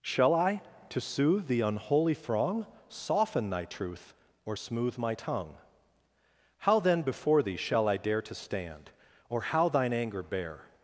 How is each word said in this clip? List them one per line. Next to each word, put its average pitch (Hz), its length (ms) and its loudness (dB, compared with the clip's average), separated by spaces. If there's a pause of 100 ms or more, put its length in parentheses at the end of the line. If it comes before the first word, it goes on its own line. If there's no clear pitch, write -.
Shall 131 320 4
I, 190 280 2 (280)
to - 100 -2
soothe 156 480 0
the 123 140 2
unholy 143 540 2
throng, 156 500 -2 (240)
Soften 156 600 -2
Thy 87 160 -4
truth, - 480 -8 (320)
or 107 120 -4
smooth 120 420 -4
my 117 180 -2
tongue? 95 440 -6 (1000)
"How 214 200 4
then 175 220 4
before 147 400 2
Thee 98 160 -2
shall 113 320 2
I 101 80 2
dare 107 240 0
To - 160 -8
stand, 80 560 -8 (380)
or 120 100 -2
how 160 300 2
Thine 131 240 2
anger 113 280 -2
bear? 82 440 -6 (200)